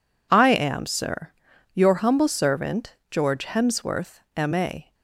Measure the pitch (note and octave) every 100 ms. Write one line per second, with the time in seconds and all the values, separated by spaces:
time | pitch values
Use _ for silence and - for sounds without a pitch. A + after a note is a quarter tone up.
0 | _ _ _ G3 B3+ B3 D3 C3 - -
1 | - - - _ _ _ _ - F#3 F3+
2 | A3 C#4 D4+ - C#3+ C#3 D3 F#3 - _
3 | _ - C#3+ C#3 - A3 A#3+ A3+ - -
4 | F3+ _ _ - D3+ F3 F3+ - _ _